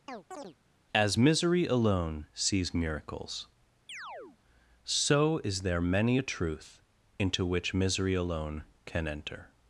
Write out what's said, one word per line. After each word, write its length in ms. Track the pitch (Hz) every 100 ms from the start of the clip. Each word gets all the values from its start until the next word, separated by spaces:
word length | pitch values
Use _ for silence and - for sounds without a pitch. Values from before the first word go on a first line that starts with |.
| - 240 - 359 226 143 _ _ _
As 260 | 107 104 98
misery 480 | 131 156 175 180
alone 640 | 170 123 110 92 82 76 78
sees 400 | - - 98 87
miracles, 760 | 87 82 76 - - - - - _ _ _ - - 988 762 392 - _ _ _ _
so 560 | - - - 147 156 160
is 180 | 110 95
there 180 | 92 87
many 380 | 87 95 117
a 60 | 127
truth 580 | 127 - 82 76 - - _ _ _ -
into 260 | 98 -
which 300 | 90 90 -
misery 400 | 95 95 90 95
alone 520 | 92 87 80 78 78 - _
can 220 | - 87 78
enter. 440 | 76 - 82 - _